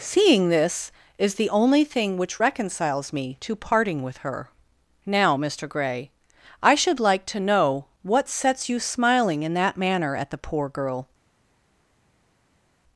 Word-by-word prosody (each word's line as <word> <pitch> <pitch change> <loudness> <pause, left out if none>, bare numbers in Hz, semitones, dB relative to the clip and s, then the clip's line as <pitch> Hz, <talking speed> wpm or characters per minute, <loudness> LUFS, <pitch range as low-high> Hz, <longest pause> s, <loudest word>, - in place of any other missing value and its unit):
Seeing 315 - +5
this, 165 0 +1 0.3
is 200 0 +1
the 215 0 -1
only 250 +8 +5
thing 235 -10 -2
which 180 +3 -4
reconciles 175 - -1
me 135 -2 -6
to 220 - -6
parting 220 - 0
with 130 0 -9
her. - - -8 0.6
Now, 200 -6 +3
Mister 150 +2 -5
Grey, 135 -3 -5 0.5
I 265 - +7
should 325 -4 +2
like 195 -3 +3
to 210 - -5
know 150 -9 +2 0.2
what 260 +8 +1
sets 265 -1 -1
you 245 -1 -1
smiling 235 - +1
in 160 +2 -3
that 185 +1 0
manner 185 -6 -1
at 140 - -6
the 155 - -9
poor 145 -3 -5
girl." 130 -2 -6
190 Hz, 150 wpm, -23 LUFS, 150-235 Hz, 0.6 s, I